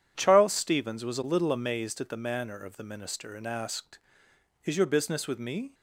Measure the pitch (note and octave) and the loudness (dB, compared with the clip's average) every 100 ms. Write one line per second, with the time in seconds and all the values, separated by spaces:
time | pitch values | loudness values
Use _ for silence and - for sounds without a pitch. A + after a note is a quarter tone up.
0 | _ - - G3 G#3 - - D#3 A2+ A2 | _ 0 8 8 8 2 0 0 0 -6
1 | A#2+ B2 C3 F3 E3 B2+ A#2+ A#2 A2 - | -6 -4 0 2 2 0 -2 -2 -4 -6
2 | C3+ A2+ A#2+ B2 A#2 G2+ G2 - G#2+ G#2+ | -8 -6 -4 -4 -6 -10 -12 -12 -12 -10
3 | G2+ - A2+ G#2+ A2+ A#2 A2+ - _ - | -10 -10 -10 -10 -6 -6 -6 -8 _ -20
4 | _ _ _ _ _ _ - D#3+ E3+ D3 | _ _ _ _ _ _ -4 0 4 2
5 | D3 D#3 - A#2 A#2+ E3 C#4 _ | 2 -4 -4 -6 -4 -6 -8 _